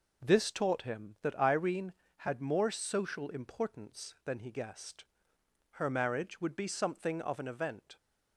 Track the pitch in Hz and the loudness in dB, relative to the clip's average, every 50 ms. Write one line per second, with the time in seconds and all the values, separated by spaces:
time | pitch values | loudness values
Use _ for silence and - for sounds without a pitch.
0 | _ _ _ _ 127 123 180 220 - - - - 208 190 175 - - 127 113 107 | _ _ _ _ 6 6 6 6 6 2 0 2 2 2 2 0 0 -6 -6 -4
1 | 107 104 107 _ - 151 - - 135 131 139 156 175 180 180 190 190 185 - _ | -6 -14 -14 _ -4 -4 2 4 6 6 6 4 2 0 0 0 -4 -8 -12 _
2 | _ _ _ _ - - 139 120 139 135 147 180 208 220 - - - - - 196 | _ _ _ _ -4 -4 -2 -2 0 2 4 4 4 2 0 -2 -4 0 0 0
3 | 196 - - 160 143 147 170 135 120 - - - 226 214 - 123 107 104 - - | 0 0 -4 -6 -6 -6 -6 -6 -8 -8 -4 -4 -4 -4 -4 -10 -14 -12 -12 -12
4 | - - - _ _ 143 131 113 107 127 110 131 117 107 98 - - - - - | -14 -14 -14 _ _ -6 -6 -4 -6 -6 -6 -6 -6 -6 -8 -14 -14 -14 -16 -16
5 | - _ _ _ _ _ _ _ _ _ _ _ _ _ - - 170 139 131 127 | -20 _ _ _ _ _ _ _ _ _ _ _ _ _ -6 -2 -2 0 2 2
6 | 123 123 120 135 175 - - - 175 165 143 - 202 190 - - 208 175 151 - | 2 2 2 0 -2 -4 -6 -4 -4 -2 -2 -2 -4 -4 0 0 0 0 0 -2
7 | - 165 160 165 - - 139 143 135 131 123 123 165 151 113 98 _ - - _ | -2 -2 -2 0 -2 -2 -4 -2 -4 -6 -4 -2 -4 -4 -4 -8 _ -20 -20 _
8 | _ _ _ _ _ _ _ | _ _ _ _ _ _ _